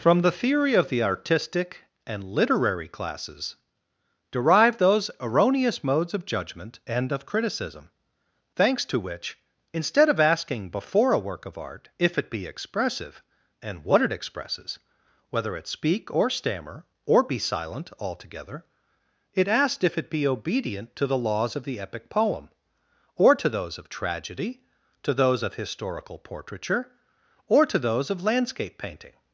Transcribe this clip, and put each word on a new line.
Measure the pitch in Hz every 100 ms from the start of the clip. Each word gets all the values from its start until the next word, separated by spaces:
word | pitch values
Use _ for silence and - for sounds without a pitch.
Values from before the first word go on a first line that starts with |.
From | 165 175
the | 175
theory | 175 247 294 285
of | 220 156
the | 123
artistic | 107 92 - 165 - 175 180 - _ _ -
and | 104
literary | 95 113 240 233 117 90 78
classes | - 87 73 - 73 - - _ _ _ _ _ _ _
derive | 127 135 190 233 226
those | 185 214 - -
erroneous | 120 123 220 269 254 -
modes | - 147 170
of | 196
judgment | - 104 87 - 101 - -
and | 120 127
of | 143 -
criticism, | 214 226 - 90 73 73 _ _ _ _ _ _
thanks | - 214 254
to | - 120
which, | 90 87 - - _ _ _
instead | 165 156 277 302
of | 180
asking | 156 165 - 120 95
before | 101 - 196 254
a | 160
work | 95 90
of | 92
art | 85 71 78 - _
if | 170 165
it | -
be | 107 85
expressive, | - - 196 247 - 73 - _ _ _ _
and | 113 90
what | 78 180
it | 262
expresses, | 104 - - - - - - _ _ _ _ _
whether | 117 110
it | 87 -
speak | - 156 208 -
or | 156 233
stammer, | - 127 92 76 110 - _
or | - 185
be | - 117
silent | - 82 80 110 175 -
altogether, | 101 85 82 80 78 143 _ _ _ _ _ _ _
it | - 185
asked | 233 277 -
if | - -
it | -
be | 156
obedient | 143 123 131 226 123 98 113
to | -
the | 139 131
laws | 117 107 117
of | 147
the | 139 113
epic | 98 117 _
poem, | 208 220 95 73 _ _ _ _ _ _
or | - 208
to | 277 151
those | 107 87 -
of | 80
tragedy, | - 92 85 - 90 202 247 _ _ _ _
to | -
those | 127 131 127
of | 107 -
historical | 101 - 101 85 - 82
portraiture, | - 80 - 98 - 214 247 _ _ _ _ _ _
or | 254 302
to | 165
those | 120 117 139
of | 185
landscape | 190 247 240 - 101 -
painting. | 98 76 - _ _